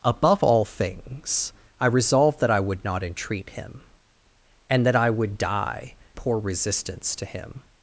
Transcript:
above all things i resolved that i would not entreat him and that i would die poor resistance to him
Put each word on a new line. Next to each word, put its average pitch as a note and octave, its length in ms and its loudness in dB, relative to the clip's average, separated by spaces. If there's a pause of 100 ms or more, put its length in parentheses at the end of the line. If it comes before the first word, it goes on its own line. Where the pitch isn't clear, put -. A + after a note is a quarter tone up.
above D#3+ 400 4
all A#2 220 4
things - 880 -6 (280)
i B2+ 60 2
resolved C3 540 4
that A#2 100 2
i G2+ 100 4
would G2 240 -2
not F#2+ 180 -4
entreat F#2 480 -8
him - 300 -14 (880)
and B2+ 180 4
that B2+ 80 4
i A#2 160 4
would A2 260 0
die - 580 -4 (200)
poor A#2 240 -2
resistance G2 800 -4
to - 80 -8
him - 380 -12 (200)